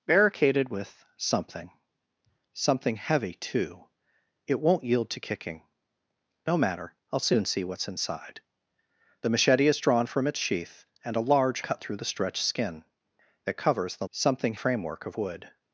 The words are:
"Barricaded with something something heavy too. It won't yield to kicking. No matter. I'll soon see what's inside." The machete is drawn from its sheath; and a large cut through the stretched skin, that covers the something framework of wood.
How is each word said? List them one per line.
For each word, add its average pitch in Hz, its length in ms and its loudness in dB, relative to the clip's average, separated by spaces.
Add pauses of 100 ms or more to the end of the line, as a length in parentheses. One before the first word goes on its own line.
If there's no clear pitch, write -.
"Barricaded 151 600 4
with 101 360 -8 (100)
something - 560 -4 (800)
something 127 440 0
heavy 117 380 0
too. - 500 -4 (600)
It 131 120 2
won't 160 240 4
yield 120 280 2
to - 80 -8
kicking. 87 440 -8 (840)
No 170 120 2
matter. 87 380 -2 (180)
I'll - 80 0
soon 110 240 2
see - 180 -2
what's 92 240 -6
inside." - 540 -8 (800)
The 120 60 -2
machete 131 380 4
is 147 120 4
drawn 120 280 2
from 135 200 -2
its 147 120 -4
sheath; - 460 -6 (180)
and 117 140 -4
a 117 140 0
large 131 320 2
cut - 160 -4
through - 180 -8
the 117 140 -6
stretched - 320 -4
skin, 87 400 -4 (640)
that 98 120 -6
covers 107 400 0
the 98 140 -4
something 127 440 0
framework 101 500 -4
of 101 140 -8
wood. 90 320 -6 (240)